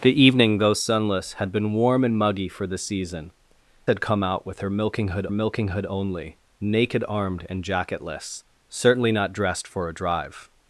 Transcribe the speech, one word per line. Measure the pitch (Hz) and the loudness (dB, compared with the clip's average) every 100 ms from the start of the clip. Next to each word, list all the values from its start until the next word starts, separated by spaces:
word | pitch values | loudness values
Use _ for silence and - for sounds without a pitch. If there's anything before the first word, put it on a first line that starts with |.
The | 127 135 | 6 8
evening, | 131 127 113 104 | 6 8 4 6
though | 104 | 4
sunless, | 104 - 110 107 95 - | 2 0 0 2 0 -4
had | - 98 | -6 -2
been | 104 107 | 0 0
warm | 107 120 127 | 2 2 4
and | 127 110 | 2 2
muggy | 104 98 92 | 0 0 -6
for | - | -6
the | 95 92 | -6 -6
season, | - 101 87 87 80 _ _ _ _ _ - | -4 -4 -4 -8 -12 _ _ _ _ _ -2
had | 107 | -2
come | - 104 | 0 0
out | 95 92 95 | 2 -2 -6
with | 92 | -8
her | 101 | -4
milking | 101 107 - 101 | -2 -2 -2 -4
hood | 90 95 | -4 -4
milking | 104 110 - 101 | -2 -2 -2 -2
hood | 90 95 | -4 -4
only, | 98 98 87 78 - _ _ | -4 -4 -6 -10 -16 _ _
naked | 101 110 120 - - | 0 2 2 0 -2
armed | 104 98 90 - | -4 -4 -4 -6
and | 92 | -8
jacketless; | 92 92 87 92 80 73 - - _ _ _ | -2 -2 -2 -6 -8 -10 -10 -16 _ _ _
certainly | - 123 123 117 | 2 4 4 2
not | 110 98 | 2 -2
dressed | 95 98 87 - | -2 -2 -2 -6
for | 98 85 | -6 -6
a | |
drive. | 82 90 85 71 - - _ | -4 -2 -2 -4 -14 -20 _